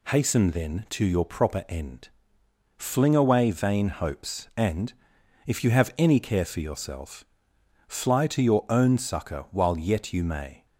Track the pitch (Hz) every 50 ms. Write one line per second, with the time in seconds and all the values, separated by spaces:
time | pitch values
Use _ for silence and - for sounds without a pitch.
0 | _ - - 147 139 - - 123 101 90 78 85 82 78 78 90 - _ - -
1 | 110 95 87 87 85 - - - 123 104 - 95 90 - 90 82 76 67 64 62
2 | - - _ _ _ _ _ _ _ _ _ _ _ _ _ _ - - - 131
3 | 131 147 151 147 139 131 127 123 120 117 90 - - 101 101 104 101 98 82 -
4 | 87 78 69 _ - - - - - - _ - 113 98 80 80 104 123 - _
5 | _ _ _ _ _ _ _ _ _ - - - - 120 113 131 123 - - -
6 | 165 165 147 120 - - 110 95 85 - - 87 78 76 73 - - - 67 67
7 | 69 - - - - _ _ _ _ _ _ _ _ _ _ _ _ _ - -
8 | - 131 127 131 151 156 - - 131 117 107 104 - - 113 120 127 127 127 120
9 | - - 95 80 - - 85 69 69 - - 95 90 87 87 80 80 92 107 110
10 | - - - 90 87 82 78 73 71 67 69 - _ _ _